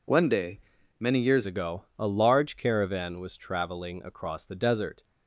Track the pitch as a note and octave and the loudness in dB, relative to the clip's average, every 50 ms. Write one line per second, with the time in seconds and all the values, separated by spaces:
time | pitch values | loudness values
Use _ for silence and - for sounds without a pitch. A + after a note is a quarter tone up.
0 | _ - C3 D#3+ F3+ C#3 A2+ G2+ F2+ F2 G#2 - _ _ _ _ _ _ _ _ | _ 2 2 4 4 4 2 0 -2 -4 -10 -16 _ _ _ _ _ _ _ _
1 | A2+ B2 C3 B2+ A#2+ B2+ C3+ C3 G#2 G2 F2+ G2 F2 E2+ E2+ F#2+ _ _ _ - | -2 0 0 2 4 4 2 2 2 -2 -4 -4 -4 -4 -6 -8 _ _ _ -4
2 | G#2+ G#2 G2+ G#2 A2 A#2 B2+ C#3 D3+ D3 - - - B2 A2+ G#2+ G2+ F#2 G2 F#2 | -4 -2 2 4 6 6 6 6 4 0 -6 -4 -2 0 2 2 0 0 -2 -4
3 | F2+ F2 F2 F2+ F#2 F2+ - - - - F#2+ F2 F2 F2 F2+ F2 F2 F2 F2+ F#2 | -4 -6 -6 -8 -10 -10 -12 -16 -8 -4 -2 -2 -2 -4 -6 -8 -8 -10 -10 -10
4 | - - - - - E2+ F2+ F2+ - _ F#2+ F2+ A#2+ A#2+ A#2+ G#2+ G2+ E2 - - | -12 -14 -14 -10 -8 -8 -8 -8 -10 _ -6 -2 0 0 2 0 -2 -6 -8 -14
5 | _ _ _ _ _ | _ _ _ _ _